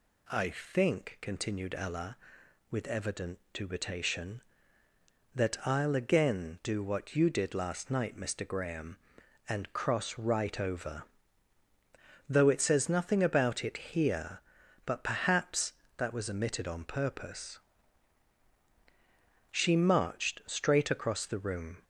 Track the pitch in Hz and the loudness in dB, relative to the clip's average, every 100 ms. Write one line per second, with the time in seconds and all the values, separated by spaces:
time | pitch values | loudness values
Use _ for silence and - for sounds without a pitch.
0 | _ _ - 120 92 - - - 185 95 | _ _ -4 -2 -2 -6 -2 2 2 0
1 | - - - 95 - 95 92 92 92 85 | -8 -12 -8 -6 -4 -4 -4 -4 -4 -4
2 | 90 123 - - - _ _ 113 - 113 | -8 -12 -20 -20 -20 _ _ -6 -2 -4
3 | 104 98 87 90 _ - 98 90 - 87 | -4 -4 -8 -8 _ -10 -6 -4 -4 -2
4 | - - 87 117 _ _ _ _ _ _ | -2 -4 -6 -12 _ _ _ _ _ _
5 | _ _ _ 127 113 - - 135 147 139 | _ _ _ 0 2 2 0 2 2 0
6 | 120 165 151 95 82 85 - 107 98 101 | 4 4 4 2 -4 -6 -4 -2 0 -4
7 | - 147 165 127 95 98 90 87 - 131 | -2 2 4 4 0 -2 -2 -4 -4 -2
8 | 110 - 92 - 98 95 90 82 80 95 | -2 -4 -8 -6 -4 -4 -4 -6 -10 -14
9 | _ - - _ - 107 95 - - 117 | _ -20 -20 _ -6 -4 -4 -4 0 0
10 | - - 113 110 104 - 98 87 76 76 | -2 -4 0 2 0 -2 -2 -2 -6 -10
11 | - _ _ _ _ _ _ _ _ - | -14 _ _ _ _ _ _ _ _ -20
12 | - - - 139 139 135 - 147 - 175 | -20 -20 2 8 8 6 4 2 4 0
13 | 175 202 175 151 123 - 113 - - 165 | 2 4 4 4 2 0 -6 -6 -4 0
14 | 147 85 80 92 _ - - - - 123 | 2 0 -4 -12 _ -20 -20 -12 -6 -4
15 | - 113 - 180 - - - _ _ - | -4 0 2 2 0 -4 -4 _ _ -6
16 | 120 117 104 98 113 - 90 82 82 139 | -4 -4 -4 -2 -2 -2 -6 -6 -6 -4
17 | 139 - - - - - _ _ _ _ | -4 -4 -12 -12 -14 -16 _ _ _ _
18 | _ _ _ _ _ _ _ _ _ _ | _ _ _ _ _ _ _ _ _ _
19 | _ _ _ _ _ - - 170 180 175 | _ _ _ _ _ 0 4 4 6 4
20 | 87 - - - - - - 147 147 135 | 2 -2 -6 -6 -10 -2 4 4 4 -2
21 | 117 104 - 104 98 90 82 82 | -2 -4 -4 -4 -2 -4 -6 -12